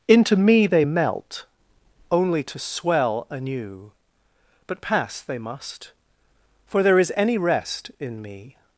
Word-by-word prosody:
Into 225 Hz, -1 st, +7 dB
me 215 Hz, +2 st, +6 dB
they 170 Hz, -6 st, +4 dB
melt, 155 Hz, +2 st, -3 dB, 0.7 s
only 175 Hz, -3 st, +1 dB
to 135 Hz, -, -12 dB
swell 130 Hz, -10 st, -1 dB
anew. 120 Hz, -8 st, -9 dB, 0.8 s
But -, -, -8 dB
pass -, -, -2 dB
they 125 Hz, -, -8 dB
must; 120 Hz, +4 st, -12 dB, 0.8 s
for 195 Hz, -, +1 dB
there 190 Hz, -1 st, +6 dB
is 185 Hz, -, +2 dB
any 220 Hz, +3 st, +1 dB
rest 175 Hz, -4 st, -2 dB
in 120 Hz, -7 st, -10 dB
me." 105 Hz, +5 st, -16 dB
160 Hz, 130 wpm, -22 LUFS, 120-190 Hz, 0.8 s, Into